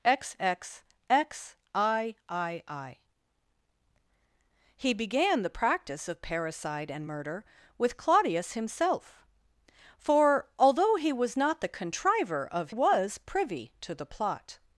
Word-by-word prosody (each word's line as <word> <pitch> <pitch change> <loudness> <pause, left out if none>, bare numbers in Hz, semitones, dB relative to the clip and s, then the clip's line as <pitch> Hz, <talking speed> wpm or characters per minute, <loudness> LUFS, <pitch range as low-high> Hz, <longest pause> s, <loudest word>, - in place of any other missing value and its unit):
XXXIII. 190 -8 0 3.9
He 260 -2 +1
began 260 - +2
the 170 - -2
practice 155 -11 -1
of 170 - -8
parricide 160 -2 -5
and 150 +2 -8
murder 150 +6 -8 0.3
with 245 0 0
Claudius 320 - +3
himself; 235 +11 -2 0.7
for 295 -2 +5
although 350 +12 +6
he 315 -4 0
was 245 -2 -1
not 300 +3 +1
the - - -2
contriver 190 - -1
of 170 -2 -4
was 225 - +2
privy 390 +1 -4
to - - -8
the - - -10
plot. - - -6
235 Hz, 100 wpm, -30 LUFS, -, 3.9 s, although